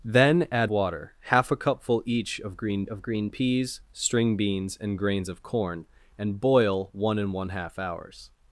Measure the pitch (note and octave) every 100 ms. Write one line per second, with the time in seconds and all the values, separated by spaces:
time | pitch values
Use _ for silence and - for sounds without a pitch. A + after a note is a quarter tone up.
0 | A2+ A#2+ C#3 E3+ D#3+ A#2+ A2 G#2 F#2+ E2
1 | D#2 _ - B2+ - C#3+ - B2+ - A#2
2 | A#2+ A#2+ G2+ - G#2 F#2 G#2+ G2+ G2 G#2
3 | - A2 G#2 - B2+ B2+ B2+ - - -
4 | - A#2+ A#2 G#2 G2+ G2 F#2+ - G#2+ F#2+
5 | G2+ G2 F#2 F2 - A#2+ F#2 E2+ D#2+ _
6 | _ - G#2 G2 B2+ C3+ G#2+ F#2+ F#2+ G2
7 | G#2+ G#2+ G2+ F#2+ F#2 F#2 E2+ - F#2 E2+
8 | - - - _ _